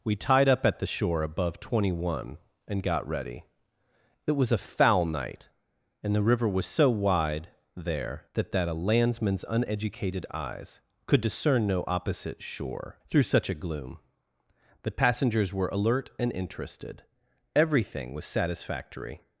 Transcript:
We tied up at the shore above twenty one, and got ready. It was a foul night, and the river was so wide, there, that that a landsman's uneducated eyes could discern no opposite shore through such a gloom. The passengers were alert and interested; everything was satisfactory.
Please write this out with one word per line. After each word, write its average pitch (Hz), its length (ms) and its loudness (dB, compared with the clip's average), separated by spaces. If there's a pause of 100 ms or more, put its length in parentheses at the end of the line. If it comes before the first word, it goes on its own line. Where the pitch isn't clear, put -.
We 107 120 2
tied 135 340 4
up 127 160 2
at 107 140 4
the 92 80 -2
shore 85 340 0
above 82 380 -2
twenty 92 480 0
one, 67 320 -4 (280)
and 98 140 -2
got 80 260 -2
ready. 65 380 -6 (800)
It 156 60 2
was 135 200 2
a 113 60 4
foul 104 480 4
night, 67 440 -6 (520)
and 104 140 0
the 107 80 2
river 117 260 2
was 92 160 0
so 147 240 4
wide, 87 600 0 (260)
there, 76 580 -4
that - 180 -2
that 90 180 0
a 82 40 -2
landsman's 107 760 2
uneducated 104 840 -2
eyes 62 480 -8 (240)
could 139 160 4
discern 113 460 2
no 92 180 2
opposite - 560 -4
shore - 560 -8 (120)
through 147 140 4
such - 240 2
a 92 80 -2
gloom. 76 440 -6 (840)
The 117 100 -4
passengers 113 600 2
were 95 140 0
alert 113 500 0
and 120 140 0
interested; - 720 -8 (520)
everything 117 600 0
was 76 100 -8
satisfactory. 67 960 -4 (180)